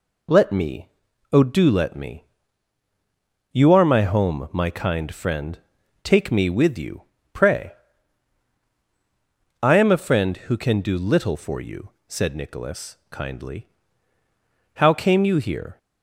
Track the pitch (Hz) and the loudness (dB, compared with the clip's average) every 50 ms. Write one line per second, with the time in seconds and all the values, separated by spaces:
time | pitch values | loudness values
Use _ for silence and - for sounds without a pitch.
0 | _ _ _ _ _ - 151 196 208 - 101 95 85 73 64 - - _ _ _ | _ _ _ _ _ 4 4 4 4 4 0 -2 -2 -4 -6 -12 -16 _ _ _
1 | _ _ _ _ _ _ - 143 135 127 - 190 185 147 104 90 82 - - 69 | _ _ _ _ _ _ 4 4 4 4 2 2 4 4 4 2 0 -2 -6 -10
2 | 69 62 60 - _ _ _ _ _ _ _ _ _ _ _ _ _ _ _ _ | -12 -12 -14 -16 _ _ _ _ _ _ _ _ _ _ _ _ _ _ _ _
3 | _ _ _ _ _ _ _ _ _ _ _ 123 139 151 180 190 180 156 135 113 | _ _ _ _ _ _ _ _ _ _ _ 4 6 6 6 6 6 4 2 2
4 | 104 90 98 107 101 90 78 69 69 73 - 90 87 85 - - - 98 85 82 | 2 2 0 0 0 0 -2 -4 -8 -8 -4 -4 -4 -4 -4 -4 -4 -4 -4 -4
5 | 80 78 - - - 92 80 76 71 80 87 - _ _ _ _ _ _ _ _ | -6 -8 -12 -8 -6 -6 -4 -4 -6 -10 -12 -14 _ _ _ _ _ _ _ _
6 | _ - 196 202 202 - 123 104 95 90 87 107 151 170 123 92 69 - - - | _ 0 0 0 2 0 0 0 0 0 0 0 0 0 0 -4 -12 -12 -14 -16
7 | _ _ _ _ _ _ _ - 196 202 175 - - - - _ _ _ _ _ | _ _ _ _ _ _ _ 2 2 2 2 0 -6 -12 -20 _ _ _ _ _
8 | _ _ _ _ _ _ _ _ _ _ _ _ _ _ _ _ _ _ _ _ | _ _ _ _ _ _ _ _ _ _ _ _ _ _ _ _ _ _ _ _
9 | _ _ _ _ _ _ _ _ _ _ _ _ - 127 156 196 220 214 190 - | _ _ _ _ _ _ _ _ _ _ _ _ 2 4 4 4 4 4 2 0
10 | - - 139 107 95 95 90 - - - 123 110 - 127 110 104 92 104 92 90 | 2 0 0 2 2 0 -4 -6 -6 -6 -6 -4 0 -2 -2 0 0 -2 -4 -2
11 | 90 98 151 175 - 104 78 - - - 73 64 62 57 50 50 - - _ _ | -2 0 0 0 0 -2 -6 -6 -6 -8 -8 -8 -10 -12 -14 -14 -16 -18 _ _
12 | _ _ - - 98 78 69 76 69 - - 65 60 65 80 - - - - _ | _ _ -6 -4 -4 -4 -4 -8 -12 -10 -10 -12 -10 -10 -12 -12 -16 -18 -20 _
13 | _ _ - - 76 67 65 62 62 65 69 - - _ _ _ _ _ _ _ | _ _ -12 -10 -10 -10 -10 -12 -12 -12 -12 -14 -14 _ _ _ _ _ _ _
14 | _ _ _ _ _ _ _ _ _ _ _ _ _ _ _ - 147 156 160 - | _ _ _ _ _ _ _ _ _ _ _ _ _ _ _ 2 2 2 2 2
15 | - 196 185 190 196 196 190 151 - 104 78 - - - - _ _ _ _ _ | 0 2 2 2 2 2 0 -2 -2 -2 -6 -6 -8 -14 -18 _ _ _ _ _